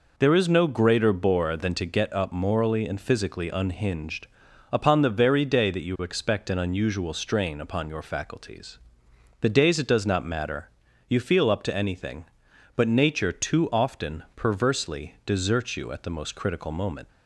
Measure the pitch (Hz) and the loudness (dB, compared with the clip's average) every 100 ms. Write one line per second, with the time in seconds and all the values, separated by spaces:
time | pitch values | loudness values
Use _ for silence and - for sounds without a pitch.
0 | _ _ 139 175 175 170 170 110 113 117 | _ _ 4 4 4 4 2 4 4 6
1 | 110 92 98 90 80 82 92 87 87 104 | 4 4 2 2 0 -2 -2 -2 -2 -2
2 | 104 98 95 90 95 110 113 110 95 98 | 0 -2 -4 -2 0 2 2 0 -2 -6
3 | - 120 95 - 85 92 95 87 104 82 | 0 0 0 -4 -4 -2 -2 -2 -4 -4
4 | 76 - - _ - - _ - 147 151 | -8 -12 -14 _ -20 -20 _ 0 2 4
5 | 139 104 123 143 143 127 104 90 82 92 | 2 4 4 4 2 2 2 -2 -6 -6
6 | 90 - - 104 - 92 90 92 110 101 | -6 -6 -2 -4 -2 -2 0 0 0 0
7 | 85 80 - 107 90 73 73 87 80 78 | -4 -6 -2 -2 -2 -6 -8 -8 -6 -10
8 | - 73 73 - - 50 - - - _ | -8 -8 -8 -14 -16 -18 -20 -20 -20 _
9 | _ _ _ _ 113 104 160 156 131 120 | _ _ _ _ 2 6 4 2 2 2
10 | 104 90 71 80 76 73 - _ _ _ | 4 0 0 -4 -4 -6 -10 _ _ _
11 | _ 123 - 185 127 98 - 95 101 90 | _ -2 2 2 4 2 0 -2 -4 -4
12 | 67 73 85 _ _ _ _ - 117 117 | -10 -12 -18 _ _ _ _ -2 2 4
13 | 151 147 95 - - 156 165 113 135 - | 2 2 -4 -2 -2 0 0 0 -2 -4
14 | 80 78 - - 117 101 127 135 - 73 | -8 -8 -14 -4 -2 0 0 -2 -6 -8
15 | 78 - - 101 92 120 113 - 69 73 | -10 -12 -4 -2 2 0 -2 -10 -8 -10
16 | - 80 73 - 101 85 80 80 101 - | -8 -8 -8 -6 -6 -4 -6 -4 -6 -6
17 | - _ | -14 _